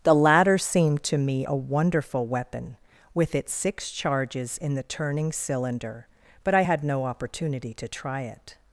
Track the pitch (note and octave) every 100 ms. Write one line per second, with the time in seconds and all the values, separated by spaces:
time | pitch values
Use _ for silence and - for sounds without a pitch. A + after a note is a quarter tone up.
0 | E3 D3+ D3+ D#3+ F#3+ F#3+ - F#3 D#3+ D3
1 | - D3 C#3 C3 C3+ C#3 C3 C#3 F3 E3
2 | - C3 A#2 B2 B2 A#2+ A#2+ A#2+ _ _
3 | _ E3+ D#3+ C#3+ - - F#3+ - - -
4 | D#3+ C#3 C3 C3 B2 - D3+ C3+ - -
5 | D3+ C#3+ D#3 - - C3 B2+ B2 A2+ A2+
6 | - _ _ - - F#3+ F#3 D#3+ D3 C3+
7 | C3 B2 B2 - D#3+ C3 A#2 A2+ A2+ -
8 | C3+ C3+ A#2+ - - - _